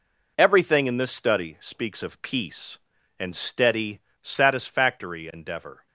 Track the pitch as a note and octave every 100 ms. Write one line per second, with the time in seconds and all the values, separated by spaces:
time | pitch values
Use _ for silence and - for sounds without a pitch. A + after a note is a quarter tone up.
0 | _ _ _ - F#3 F#3+ - D3 C3+ B2
1 | B2+ - A#2+ G#2 E2 D2+ - - A#2 -
2 | F2+ - - C3 F2 - - - _ _
3 | _ _ F#2 F2 - - B2 A2 A2 G#2
4 | _ _ - - C3+ C3 - - C3 -
5 | F#2 E2 D#2+ E2 D#2+ E2 D2 C2+ _